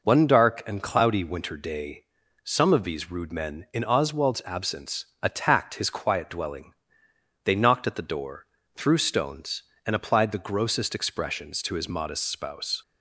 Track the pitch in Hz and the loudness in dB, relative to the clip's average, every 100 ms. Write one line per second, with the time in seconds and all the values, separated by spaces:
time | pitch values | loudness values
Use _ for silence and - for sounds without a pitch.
0 | - 139 151 131 117 - - 101 - 120 | 6 6 8 8 8 2 -8 -6 0 4
1 | 117 104 82 85 - 78 80 76 73 73 | 4 2 -2 -6 -6 -8 -6 -6 -8 -12
2 | _ _ _ _ - - 170 151 87 78 | _ _ _ _ -6 2 4 4 2 -8
3 | 87 90 85 82 78 76 - 120 110 123 | -6 -8 -6 -6 -6 -8 -8 -6 2 2
4 | 151 151 139 120 - 101 98 73 69 - | 2 0 0 0 -6 -6 -6 -8 -10 -12
5 | - _ 95 - - 123 - - - - | -12 _ -4 0 2 2 2 -6 -6 -2
6 | - 92 78 85 78 71 - _ _ _ | -2 -2 -4 -8 -6 -8 -14 _ _ _
7 | _ _ _ _ - 98 120 127 120 - | _ _ _ _ 0 4 6 4 0 -4
8 | 80 78 69 69 _ _ _ - 139 160 | -6 -6 -6 -12 _ _ _ -2 2 2
9 | - 110 69 71 - - _ _ - 107 | 2 -2 -4 -10 -10 -12 _ _ -2 -2
10 | - 113 110 101 - 101 113 - 107 - | 2 4 4 -2 -4 -2 0 -2 -4 -4
11 | - - 76 - 76 78 - 87 - 87 | -6 -4 -6 -6 -8 -10 -6 -6 -4 -4
12 | 78 73 - - 71 71 - - _ _ | -4 -6 -6 -8 -10 -10 -8 -8 _ _